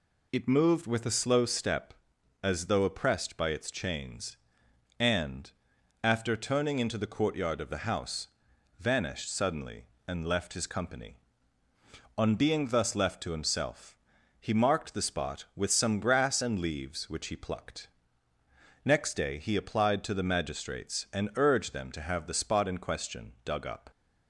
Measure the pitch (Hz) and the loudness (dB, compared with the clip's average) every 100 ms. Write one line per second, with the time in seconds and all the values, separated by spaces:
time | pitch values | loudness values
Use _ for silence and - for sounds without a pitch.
0 | _ _ _ 127 113 135 170 165 117 117 | _ _ _ -2 4 6 6 4 0 -2
1 | 117 - 123 123 120 - 104 76 - - | 0 -2 4 4 4 0 0 0 -2 -20
2 | _ _ _ _ 98 87 90 101 98 - | _ _ _ _ -2 -2 2 4 4 2
3 | 135 92 - - 80 76 - - 95 78 | 0 0 -4 -2 0 0 -6 -6 -4 -4
4 | 65 58 - - _ _ _ _ _ _ | -6 -12 -14 -14 _ _ _ _ _ _
5 | 120 104 73 65 - _ _ _ _ _ | 2 2 0 -6 -14 _ _ _ _ _
6 | 113 113 120 110 - 139 147 143 113 110 | 2 2 0 -4 0 0 0 0 -2 -2
7 | 101 - 107 - 87 76 76 76 113 92 | -6 0 0 0 -2 -2 -6 -6 -2 -4
8 | 64 - - _ _ _ _ _ 87 131 | -4 -10 -10 _ _ _ _ _ 0 0
9 | 76 65 - - 95 78 64 55 - _ | -2 -6 -8 -2 -2 -2 -8 -12 -18 _
10 | - 87 82 87 - 90 - - 87 64 | -8 -4 0 0 -2 -10 -6 -6 -6 -10
11 | 55 - _ _ _ _ _ _ _ - | -16 -18 _ _ _ _ _ _ _ -20
12 | - - 110 107 147 156 135 120 107 101 | -10 2 4 6 4 4 4 2 2 2
13 | 92 - 90 80 78 - 67 - - _ | 0 0 -6 -2 -2 -2 -2 -6 -20 _
14 | _ _ _ _ - 110 123 160 - 104 | _ _ _ _ 0 4 4 4 0 -4
15 | - - 67 69 - - 98 - 117 104 | -4 -2 -4 -6 -14 -4 2 2 2 2
16 | 107 131 131 - 123 101 85 73 67 - | 4 4 4 0 0 0 0 -2 -6 -10
17 | - 78 - 82 - 85 - - - _ | -8 -8 -8 -10 -6 -8 -8 -18 -18 _
18 | _ _ _ _ _ _ - _ 123 151 | _ _ _ _ _ _ -20 _ 2 2
19 | - - 73 73 110 101 - 113 104 101 | 2 -2 -2 -4 0 0 0 2 2 2
20 | - 95 90 90 78 76 - 64 - - | -2 -2 2 0 0 -6 -8 -10 -6 -8
21 | - 98 104 123 147 123 - 69 65 80 | -4 -4 -2 2 4 4 0 -8 -8 -8
22 | 78 90 80 - - 107 95 90 - 80 | -4 -4 -2 -4 0 0 2 -4 -4 -4
23 | - 60 55 - - 76 64 53 - _ | -4 -10 -12 -10 -6 -4 -6 -12 -16 _
24 | _ _ | _ _